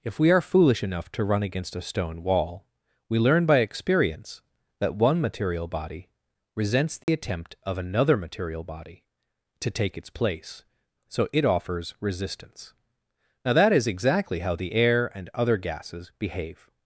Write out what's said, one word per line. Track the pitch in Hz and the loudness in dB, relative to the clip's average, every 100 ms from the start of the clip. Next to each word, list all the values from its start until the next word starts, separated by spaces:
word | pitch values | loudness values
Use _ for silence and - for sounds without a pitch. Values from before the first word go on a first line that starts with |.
If | - - | -8 2
we | 156 | 4
are | 180 | 4
foolish | - 185 160 113 | 4 6 6 6
enough | 95 87 - | 0 -4 -6
to | - | -4
run | 101 104 | 0 0
against | 101 92 90 | 0 -4 -6
a | 90 | -10
stone | - - 85 82 | -6 -4 -4 -4
wall | 87 92 80 87 _ _ _ _ _ | 0 2 0 -8 _ _ _ _ _
we | 113 | 2
learn | 117 165 | 4 4
by | 165 139 | 6 4
experience | 110 - - 185 98 78 - - _ _ _ _ | 2 -4 0 2 2 -2 -16 -20 _ _ _ _
that | 90 | -4
one | 98 120 170 | 2 2 2
material | 156 - 95 85 85 | -2 -2 -4 -4 -4
body | 82 85 80 - _ _ _ _ | -6 -6 -10 -14 _ _ _ _
resents | - 104 123 156 - | -4 0 0 0 -4
the | - | -2
attempt | 160 - 87 82 - | -2 -2 -8 -8 -10
of | 98 92 | -6 -6
another | 90 104 139 120 | -2 0 2 2
material | 82 - 87 80 | -2 -8 -6 -6
body | 82 80 85 87 _ _ _ _ _ _ | -8 -12 -14 -20 _ _ _ _ _ _
to | 120 | -6
take | - 98 - | -2 -4 -4
its | - | -14
place; | - 113 82 - - _ _ _ _ _ | -2 -2 -2 -10 -20 _ _ _ _ _
so | - 107 | -2 0
it | 151 | 2
offers | 143 87 - 87 85 - | 2 0 -2 -8 -8 -6
resistance. | 104 90 95 - - - - _ _ _ _ _ _ _ | -6 -4 -8 -8 -16 -20 -20 _ _ _ _ _ _ _
Now | 131 | 0
that | 127 208 | 4 6
is | 175 | 4
exactly | 110 92 117 180 - 85 | 2 0 2 0 -2 -4
how | 90 | -2
the | 87 90 | -2 0
air | 110 117 120 120 | 2 4 4 0
and | 101 90 | -6 -10
other | - 120 107 | -2 0 2
gases | 95 76 - 87 87 _ | -2 -8 -10 -12 -14 _
behave. | 98 95 82 92 _ _ | -6 -4 -8 -12 _ _